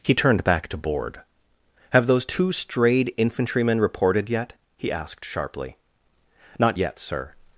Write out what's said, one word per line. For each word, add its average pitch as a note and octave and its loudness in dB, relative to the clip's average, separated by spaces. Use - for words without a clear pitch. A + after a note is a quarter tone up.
He C3+ 2
turned A2+ 2
back E2+ 2
to - -8
board. D2 -6
"Have B2 4
those B2+ 2
two F#3 -2
strayed B2 2
infantrymen A#2 0
reported G2+ 2
yet?" A#2 -4
he - -6
asked D#2 -8
sharply. C2+ -8
"Not A2+ 2
yet, F2 -2
sir." C#2 -8